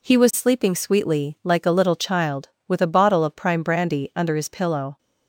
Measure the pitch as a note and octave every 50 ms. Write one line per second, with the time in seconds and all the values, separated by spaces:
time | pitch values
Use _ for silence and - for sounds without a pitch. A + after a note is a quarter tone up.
0 | _ - B3+ A#3+ A#3+ A#3+ - - - B3 B3+ B3 - F#3+ F3+ - - - G3 G3+
1 | - D#3 D#3 D3 C#3+ D3 D3+ _ _ F3+ F3 E3+ - F3+ E3+ F#3 F#3 F#3+ E3 _
2 | - - G3 F3+ E3 D3+ C#3+ C#3 - _ _ _ _ - F#3 F3 F#3 E3 E3 F#3
3 | G3 G#3 G3+ E3 D#3+ D3+ _ - - F#3 E3+ E3 D#3+ E3+ E3 E3+ F3+ E3+ D3+ C#3+
4 | C#3 - _ F3 F3 D#3+ D#3 D#3 D3+ - - - F#3+ E3+ D#3+ C#3+ C3+ C3+ C#3+ _
5 | _ _ _ _ _